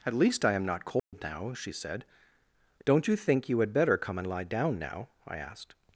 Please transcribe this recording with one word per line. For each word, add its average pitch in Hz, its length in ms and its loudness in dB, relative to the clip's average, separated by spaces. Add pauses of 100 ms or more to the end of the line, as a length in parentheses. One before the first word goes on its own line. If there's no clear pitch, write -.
"At 120 120 -2
least 196 280 4
I 107 100 4
am 95 120 0
not 92 180 -4
cold - 380 -4
now," 82 320 -8
she 104 180 -10
said. 95 340 -8 (800)
"Don't 147 220 6
you 214 80 4
think 135 340 2
you 120 100 2
had 107 120 2
better 127 280 4
come 92 180 -6
and 92 80 -4
lie 92 200 -4
down 110 340 -2
now?" 80 300 -8 (180)
I 82 100 -10
asked. - 380 -14 (200)